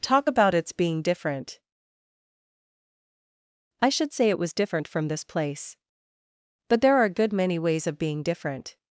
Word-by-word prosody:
Talk 275 +3 +3
about 215 -10 +4
its 165 -1 0
being 165 -3 -1
different! 155 -5 -4 2.2
I 240 - +5
should 295 +2 0
say 240 -8 +3
it 185 - 0
was 175 -1 -3
different 175 -5 -2
from 160 -2 -3
this 155 0 -4
place, 145 -4 -6 0.9
but 235 -1 +3
there 270 0 +7
are 250 - +6
a 215 - +2
good 220 +4 0
many 185 -3 0
ways 160 -1 -1
of 165 -2 -4
being 150 -2 -3
different. 150 -6 -6
175 Hz, 160 wpm, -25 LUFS, 160-220 Hz, 2.2 s, there